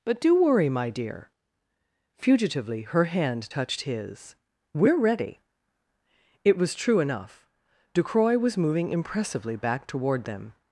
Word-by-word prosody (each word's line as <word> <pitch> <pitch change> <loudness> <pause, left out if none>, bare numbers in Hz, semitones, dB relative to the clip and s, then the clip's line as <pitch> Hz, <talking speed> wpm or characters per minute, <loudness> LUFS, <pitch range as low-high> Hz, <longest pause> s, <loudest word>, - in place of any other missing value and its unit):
"But 235 0 -2
do 345 +5 +5
worry, 250 - +5
my 125 -2 -2
dear!" 115 -1 -9 0.9
Fugitively 140 - +1
her 170 +8 +2
hand 140 - -3
touched 130 -3 -4
his. 115 -7 -9 0.4
"We're 305 - +5
ready." 225 -3 0 1.0
It 200 -2 +6
was 180 -2 0
true 235 -6 +2
enough: 140 -4 -5 0.5
Ducroy 225 +7 +3
was 245 -2 0
moving 170 0 0
impressively 165 - -4
back 120 +4 -3
toward 135 -4 -3
them. 110 0 -11
155 Hz, 130 wpm, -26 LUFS, -, 1.0 s, It